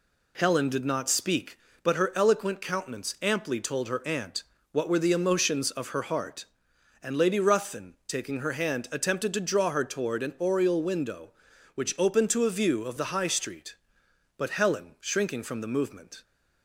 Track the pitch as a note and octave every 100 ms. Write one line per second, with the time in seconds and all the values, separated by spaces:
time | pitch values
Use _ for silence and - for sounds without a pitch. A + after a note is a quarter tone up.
0 | _ _ _ - F3 E3 C#3 C3 C3+ C3+
1 | C3 - - D3+ - - _ _ E3+ E3
2 | F#3 F#3+ G#3 G#3+ G3 F#3+ - F#3 D#3+ A2
3 | - - F#3+ G#3+ F#3 A#2+ - C3+ A#2 B2+
4 | D3+ D#3 F#2 - - _ _ D3 E3 F3
5 | E3+ F3 F3+ F3+ - C#3+ C3+ - B2 C#3
6 | - D#3 G2 - - _ _ _ _ _
7 | C3 C#3 F3+ G3+ F#3+ G3+ - A2+ F#2 -
8 | - C3+ A#2+ C3+ D3 C3 E3 C3 A#2 D3
9 | F#3 F#3 G#3 G#3 F3+ G3 F#3 D3 B2+ -
10 | A#2 A2+ C3+ - F3+ F#3+ F#3 E3+ E3 F3+
11 | B2 F2 F#2+ _ _ - - - C3 -
12 | F#3+ G#3+ A3 A#3 A#3 F#3 G#3 A#2 A#2+ B2
13 | C#3+ F3+ F3+ - - E2 - - _ _
14 | _ _ _ - C3+ - G3+ C3 F2 -
15 | - G3 G3+ A#2+ A2 A#2 G#2+ C3 C3+ G2
16 | - - _ _ _ _